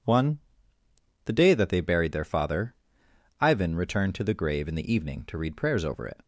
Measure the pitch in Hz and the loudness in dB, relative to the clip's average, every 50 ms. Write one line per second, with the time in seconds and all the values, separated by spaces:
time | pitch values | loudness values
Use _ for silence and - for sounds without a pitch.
0 | _ - 113 123 131 147 151 147 _ _ _ _ _ _ _ _ _ _ _ _ | _ 4 4 4 4 2 -2 -4 _ _ _ _ _ _ _ _ _ _ _ _
1 | _ _ _ _ _ - 113 120 170 185 180 113 98 85 95 90 80 - 87 85 | _ _ _ _ _ -2 2 6 6 6 6 4 2 2 2 0 2 2 2 2
2 | 82 80 76 78 78 - - 80 76 76 78 85 107 123 _ _ _ _ _ _ | 2 0 -2 -4 -4 -2 -2 -2 0 0 -2 -2 -2 -4 _ _ _ _ _ _
3 | _ _ _ _ _ _ _ _ 139 156 156 101 92 82 80 85 90 - - 104 | _ _ _ _ _ _ _ _ 2 2 4 2 2 0 0 -2 -4 -2 -2 -2
4 | 98 95 90 - 104 95 107 - 85 78 73 73 73 78 80 80 - - 117 107 | 0 -2 -2 -2 -2 -2 -2 0 -2 -2 0 -2 -4 -4 -6 -6 -4 -2 -2 -2
5 | 76 71 67 - - - - 78 80 80 78 - - 151 143 101 80 76 64 - | -2 -4 -8 -10 -10 -10 -8 -6 -6 -6 -6 -4 -2 -2 -2 -2 -2 -4 -6 -6
6 | 58 - - - _ | -10 -12 -12 -14 _